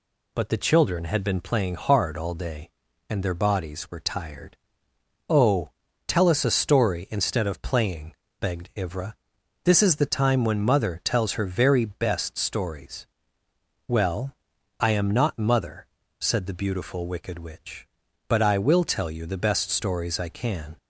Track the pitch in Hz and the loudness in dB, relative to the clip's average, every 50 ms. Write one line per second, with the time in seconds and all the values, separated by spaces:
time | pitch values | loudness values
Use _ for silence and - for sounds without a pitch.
0 | _ _ _ _ _ _ _ - 107 _ 117 107 - - 156 170 151 95 90 82 | _ _ _ _ _ _ _ -4 -2 _ -2 -2 0 4 4 4 4 4 0 -4
1 | 82 80 101 104 98 101 95 90 - - 123 110 98 90 90 - - - 143 127 | -2 -2 -2 0 0 0 -2 -2 -2 0 0 0 0 -2 -4 -4 2 4 4 4
2 | 90 80 78 80 82 87 87 82 87 82 78 76 73 _ _ _ _ _ _ _ | 4 0 -4 -4 -4 -4 -4 -4 -4 -6 -6 -8 -12 _ _ _ _ _ _ _
3 | _ _ 110 98 92 95 87 90 104 104 101 92 82 78 76 - - - - 82 | _ _ -4 -2 0 -2 0 2 2 2 2 0 -2 -6 -10 -12 -12 -10 -12 -8
4 | _ - - 95 85 85 - 65 64 - - _ _ _ _ _ _ _ _ _ | _ -6 -6 -6 -6 -8 -12 -12 -14 -16 -20 _ _ _ _ _ _ _ _ _
5 | _ _ _ _ _ - 160 147 127 110 101 90 82 - _ _ _ _ _ _ | _ _ _ _ _ 2 4 6 6 6 4 2 -2 -6 _ _ _ _ _ _
6 | _ - - 170 185 180 156 - - 120 - - - - 151 135 123 101 87 87 | _ -2 2 4 4 4 4 2 0 0 0 0 2 4 4 4 6 4 0 -2
7 | 92 _ 110 104 - - - 120 107 101 92 - - - - 123 113 98 87 80 | -6 _ -4 -4 -4 0 0 0 0 0 -4 -4 -4 0 0 0 0 0 -2 -6
8 | 76 78 - _ _ _ _ _ - 95 87 85 90 - _ 107 92 87 87 92 | -10 -14 -16 _ _ _ _ _ -4 -4 -4 -6 -10 -12 _ -6 -6 -4 -4 -6
9 | 90 110 - _ _ _ _ _ _ _ _ _ _ 175 180 - 214 190 156 - | -8 -8 -10 _ _ _ _ _ _ _ _ _ _ 2 4 4 4 2 2 2
10 | 147 - - - 139 135 135 131 117 110 107 104 101 113 131 147 120 95 82 87 | 0 -2 0 0 2 2 2 2 2 2 2 2 2 2 2 2 2 -2 -4 -4
11 | _ - - 120 113 101 - - 104 92 92 117 123 139 143 127 117 107 - _ | _ 0 0 0 0 0 -2 -4 -4 -2 2 2 4 4 4 4 2 -2 -4 _
12 | 113 110 98 - - - _ - - - - 110 95 85 80 73 67 - - - | -2 -2 -2 -2 -4 -8 _ -6 -6 -4 -2 -4 -4 -4 -6 -10 -12 -14 -16 -16
13 | - _ _ _ _ _ _ _ _ _ _ _ _ _ _ _ _ - 120 110 | -16 _ _ _ _ _ _ _ _ _ _ _ _ _ _ _ _ 0 2 2
14 | 98 90 85 101 135 139 - _ _ _ _ _ _ _ _ _ - 113 110 104 | 2 2 0 -2 -4 -6 -10 _ _ _ _ _ _ _ _ _ 2 2 2 2
15 | 101 101 101 120 135 - - - 107 110 120 113 85 78 78 - - _ _ _ | 2 2 2 2 2 0 0 -2 2 2 2 2 0 -4 -14 -16 -20 _ _ _
16 | _ _ _ _ - - - 107 90 95 90 87 98 95 95 92 82 - - 90 | _ _ _ _ -4 -2 -2 -2 -2 -4 -6 -4 -2 -2 -2 -4 -6 -6 -6 -6
17 | 87 87 90 85 - - 87 85 82 82 80 - _ - - - - _ _ _ | -4 -4 -6 -6 -6 -8 -10 -8 -10 -12 -12 -14 _ -18 -18 -18 -20 _ _ _
18 | _ _ _ _ _ _ 120 107 110 104 101 98 101 131 170 180 175 - - - | _ _ _ _ _ _ 2 4 4 4 4 2 4 4 4 2 2 0 -2 -2
19 | 90 80 80 80 82 82 95 92 104 110 98 - - - - - - 101 90 87 | -2 -4 -4 -6 -6 -6 -4 -2 0 0 0 0 -2 -4 -4 -2 -2 -2 -2 -2
20 | 85 87 85 - 90 82 - - - 117 101 82 78 76 80 - _ | -2 -4 -4 -4 -6 -8 -6 -6 -4 -4 -4 -4 -6 -10 -14 -16 _